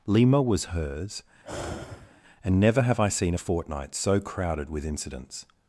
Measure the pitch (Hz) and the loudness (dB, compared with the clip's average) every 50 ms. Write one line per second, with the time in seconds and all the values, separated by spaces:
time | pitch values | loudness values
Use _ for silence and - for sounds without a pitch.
0 | _ - 101 110 120 127 135 143 135 120 101 82 - - 87 85 78 71 67 73 | _ 4 4 6 6 6 6 4 4 2 2 0 0 -4 -4 -4 -4 -4 -6 -8
1 | 90 104 - - _ _ _ _ _ - - - - - - - - - - - | -8 -10 -10 -14 _ _ _ _ _ -12 -10 -8 -8 -8 -10 -10 -12 -14 -16 -18
2 | - - - _ _ - _ _ - 95 92 95 101 113 113 131 117 123 117 - | -18 -20 -20 _ _ -20 _ _ 0 2 4 6 6 6 6 4 2 2 2 2
3 | 107 101 - - 104 85 87 87 - - 87 85 - - 78 71 69 69 - - | 2 0 2 0 0 0 0 -2 -2 -2 -2 -2 -2 -4 -8 -8 -8 -8 -10 -4
4 | - 101 98 101 98 - - - 92 85 80 76 71 71 78 76 71 78 76 71 | 0 2 2 2 0 -4 -6 -4 -2 -2 -2 -4 -4 -6 -6 -6 -4 -4 -6 -6
5 | - - - 64 64 _ - - - _ _ _ _ | -8 -10 -12 -14 -14 _ -16 -18 -18 _ _ _ _